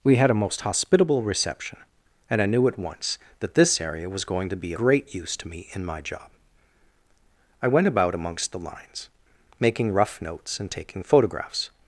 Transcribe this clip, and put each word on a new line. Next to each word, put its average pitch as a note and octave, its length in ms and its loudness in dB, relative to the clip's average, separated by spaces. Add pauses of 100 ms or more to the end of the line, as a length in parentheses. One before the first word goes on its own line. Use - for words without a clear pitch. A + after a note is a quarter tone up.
We C3+ 120 8
had B2+ 160 4
a A2 40 4
most G#2 260 -2
hospitable D3+ 600 2
reception, - 560 -4 (500)
and A2+ 140 0
I G2 60 2
knew B2 200 4
at A2+ 120 -2
once - 400 -8 (200)
that F2+ 140 -6
this - 260 4
area D#2+ 300 -6
was F#2+ 160 -6
going F#2 240 -2
to F#2 60 -4
be F2 200 -8
great C3 400 2
use E2+ 240 -8
to E2 100 -14
me E2+ 240 -14
in F#2+ 120 -8
my D#2+ 180 -8
job. - 260 -12 (1300)
I B2 60 0
went D#3 180 4
about F2+ 280 2
amongst E2+ 380 -6
the F#2 60 -10
lines, - 500 -14 (500)
making A#2 340 2
rough G2+ 280 2
notes - 400 -10
and G2 100 -8
taking - 320 -10
photographs. - 680 2 (160)